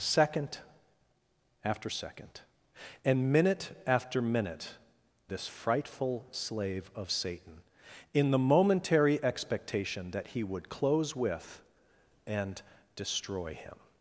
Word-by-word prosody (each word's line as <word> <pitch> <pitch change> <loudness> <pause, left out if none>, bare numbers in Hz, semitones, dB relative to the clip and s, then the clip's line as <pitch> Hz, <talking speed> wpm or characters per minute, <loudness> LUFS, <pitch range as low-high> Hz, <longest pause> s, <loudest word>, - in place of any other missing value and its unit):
Second 150 -2 +3 1.1
after - - -2
second, - - -8 0.6
and 130 0 +4
minute 185 +6 +3
after 125 0 +2
minute, 115 -9 -2 0.5
this - - -6
frightful 130 0 -2
slave 100 -7 -4
of 100 -5 -8
Satan, 85 -3 -3 0.5
in 145 -1 +5
the 135 - +5
momentary 155 0 +6
expectation 100 -7 -2
that 100 - -5
he 120 - -4
would 95 -5 -6
close 150 +2 +1
with 125 -2 -4 0.6
and 100 -3 -4 0.3
destroy 90 -6 -4
him. - - -14
125 Hz, 105 wpm, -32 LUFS, 100-145 Hz, 1.1 s, momentary